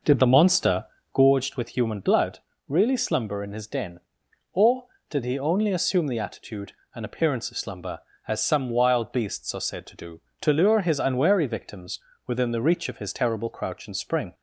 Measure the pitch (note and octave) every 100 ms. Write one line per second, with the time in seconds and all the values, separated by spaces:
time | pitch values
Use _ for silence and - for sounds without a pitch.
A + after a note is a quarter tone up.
0 | - C3 B2 C3 F3 - G2+ F#2 - _
1 | _ - C3+ C#3 - - A#2 - A2+ G#2
2 | C3 G#3 F#2+ - _ _ - D3 A#3 C4
3 | - C#3+ A2 G2+ G2+ G#2+ G#2 C#3 F#2 F2
4 | _ _ _ _ _ F3+ A3 C4 - _
5 | _ C#3+ A#2+ C3 C#3+ F#3+ G#3+ F#3 - F3+
6 | D3+ A#2 G#2 - - G#2 G2+ _ _ -
7 | G#2+ - D#3+ B2+ - - - F2+ F2+ E2
8 | _ _ - A2 - D3 B2+ A#2 B2 B2
9 | A2+ B2 G#2 - - G2 - F#2 - -
10 | E2+ E2 _ _ - D3 G3 A3 F3 C#3+
11 | C3 B2+ D#3 G3+ C3+ A2 - F#2+ F2+ -
12 | _ _ - A#2+ B2 A#2 C3 F3 - -
13 | G#2 - A#2+ A2 A2+ - G2 F2+ - G2
14 | - D#3+ G2 -